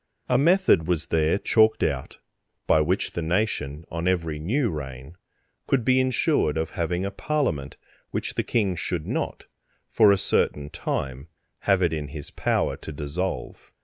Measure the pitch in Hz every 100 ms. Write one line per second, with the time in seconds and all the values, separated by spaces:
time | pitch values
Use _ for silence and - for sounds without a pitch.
0 | _ _ - 131 147 190 - 92 80 85
1 | - 80 78 95 - - 110 - 82 67
2 | - - _ _ _ _ - 80 78 98
3 | - - 80 90 110 - 69 73 - 82
4 | 87 90 82 76 80 139 120 76 67 65
5 | 67 90 _ _ _ _ - 127 117 131
6 | 131 - - 143 78 76 80 - 82 87
7 | 98 - - 151 123 73 67 - _ _
8 | _ - - - 107 120 98 87 - 85
9 | 80 147 - - - _ _ _ _ -
10 | 107 98 - 104 87 - 71 - - 131
11 | 69 65 71 _ _ _ - 95 87 80
12 | 73 76 71 - 120 110 78 69 - 73
13 | 73 78 92 67 58 - - _